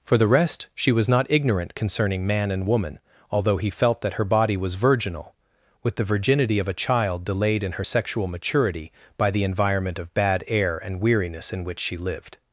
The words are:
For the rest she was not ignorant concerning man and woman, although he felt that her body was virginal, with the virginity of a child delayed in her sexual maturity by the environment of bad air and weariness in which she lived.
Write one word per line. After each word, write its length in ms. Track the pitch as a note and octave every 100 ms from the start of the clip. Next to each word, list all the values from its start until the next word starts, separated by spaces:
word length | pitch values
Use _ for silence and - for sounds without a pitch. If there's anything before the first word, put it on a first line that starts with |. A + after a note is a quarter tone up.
For 140 | - B2
the 100 | G#2+
rest 400 | C3 E3+ - -
she 160 | - -
was 160 | A2+ A2
not 180 | B2 C3
ignorant 440 | D3+ C3+ F#2+ E2+
concerning 540 | - G#2 - G#2 F#2+ F#2+
man 240 | G#2 G#2
and 160 | F#2+ F#2+
woman, 320 | A#2 E2 - _ _ _
although 260 | G#2 G2+ F#2+
he 120 | G2
felt 320 | - B2 A#2
that 140 | G2+
her 100 | -
body 320 | G2 G#2+ - G2
was 180 | F#2
virginal, 600 | F2+ B2 C3 G2+ D#2+ - _ _ _ _ _
with 120 | A#2+
the 80 | -
virginity 560 | G2+ G#2 G2+ C#3+ A#2+ G#2
of 80 | G2
a 60 |
child 500 | F#2 - B2 G#2 F2+
delayed 400 | F#2 F#2+ G#2+ G#2+
in 100 | G2
her 120 | F2
sexual 440 | F#2+ A#2+ - A2+ F#2
maturity 640 | F2 - D3 A2+ E2 D#2 _ - -
by 120 | G#2
the 120 | G2+
environment 560 | G2 F#2+ G2+ G2 F#2 E2+
of 140 | E2+
bad 300 | - G2+ F#2 -
air 300 | G#2+ F#2+ D#2+
and 220 | G2+ F#2
weariness 540 | A2 A2+ F2+ E2 -
in 100 | F#2+
which 160 | F2 F2
she 160 | -
lived. 440 | E2+ F#2 E2 - - _